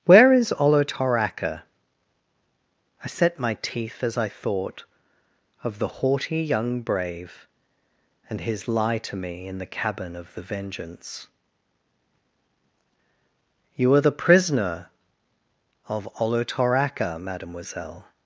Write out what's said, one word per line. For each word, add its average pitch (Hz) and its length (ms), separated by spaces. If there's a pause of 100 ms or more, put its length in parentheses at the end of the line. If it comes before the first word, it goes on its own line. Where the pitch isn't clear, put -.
"Where 233 280
is 247 260
Olotoraca?" 127 1040 (1400)
I - 40
set - 320
my 117 220
teeth - 420
as 117 140
I 110 120
thought 98 540 (800)
of 104 160
the 107 80
haughty 139 540
young 123 400
brave 90 680 (800)
and 101 120
his 104 260
lie 113 320
to - 160
me 90 320
in 95 100
the 92 80
cabin 95 500
of 87 180
the 92 80
Vengeance. 92 840 (2500)
"You 127 180
are 143 80
the 143 100
prisoner 139 800 (960)
of 107 200 (120)
Olotoraca, 120 1000
Mademoiselle? 87 920 (140)